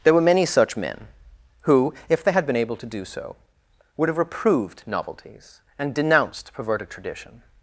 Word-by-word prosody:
There 155 - +8
were 170 0 +5
many 180 0 +5
such - - +3
men - - -7 0.6
who, 140 0 +4 0.2
if 165 - +2
they 200 - +4
had 190 -5 +3
been 120 -4 +1
able 115 0 -5
to 120 - -14
do 105 -4 -9
so, - - -11 0.6
would 160 +2 +1
have 160 +1 -2
reproved 170 - 0
novelties - - -9 0.2
and 145 -1 -5
denounced 150 0 +2
perverted 105 -4 -4
tradition. - - -13
145 Hz, 175 wpm, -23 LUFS, 115-165 Hz, 0.6 s, There